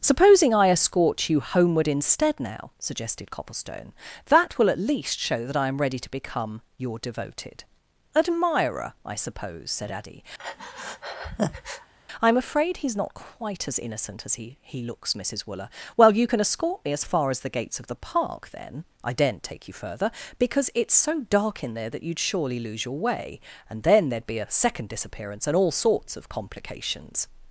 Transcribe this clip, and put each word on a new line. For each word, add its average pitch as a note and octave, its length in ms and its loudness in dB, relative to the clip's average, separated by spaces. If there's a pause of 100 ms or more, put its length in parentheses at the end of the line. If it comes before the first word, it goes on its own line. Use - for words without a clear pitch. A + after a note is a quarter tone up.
"Supposing F4 480 8
I G3 200 8
escort - 580 4
you D#3 100 4
homeward E3 480 4
instead D#3 520 2
now?" - 400 -8
suggested - 500 -8
Copplestone. - 640 -10 (360)
"That E4+ 280 6
will G#3 140 6
at - 80 0
least G#3+ 400 -2
show A#2+ 260 -2
that C#3 120 -4
I C#3 100 2
am C3+ 100 -2
ready C3 220 0
to - 100 -12
become A2+ 540 -6 (120)
your A#2+ 220 -6
devoted" - 680 -10 (500)
"Admirer, D4+ 800 0 (100)
I - 80 -8
suppose," F2+ 560 -10
said G#2 220 -6
Addie. - 320 -12 (2000)
"I'm A3+ 140 6
afraid D4+ 400 0
he's B3 180 -4
not G3+ 180 -4
quite - 540 -10
as - 140 -4
innocent G#2+ 440 -10
as - 120 -6
he A#2 260 -12
he B2 220 -8
looks, - 320 -6
Missus G2+ 320 -8
Wooler. F#2+ 200 -8 (280)
Well A3 180 10
you A#3 140 4
can G#3+ 160 2
escort E4+ 420 -2
me C#3+ 80 -2
as C#3+ 140 -4
far D3 240 2
as B2+ 100 -2
the - 80 -8
gates - 320 -4
of C#3+ 60 -12
the B2 100 -6
park, - 540 -4
then - 340 -12 (180)
I A#2+ 120 -4
daren't A#2+ 280 0
take - 240 -14
you F#2+ 60 -14
further, G#2 400 -4 (260)
because B3+ 360 2
it's A#3+ 200 0
so D#4 360 2
dark G#3 340 0
in A#2+ 80 -6
there A2+ 160 -6
that A#2+ 140 -8
you'd E3 180 -4
surely C3 400 -2
lose A2+ 240 -6
your C3 140 -6
way, F3+ 420 -4 (300)
and A2 120 -8
then F3 280 6
there'd A#2 160 -4
be A2+ 140 -4
a G#2 100 -6
second - 400 -2
disappearance G#2 580 -8
and D3+ 80 2
all F#3 160 4
sorts - 460 0
of - 100 -14
complications." - 1000 -8 (240)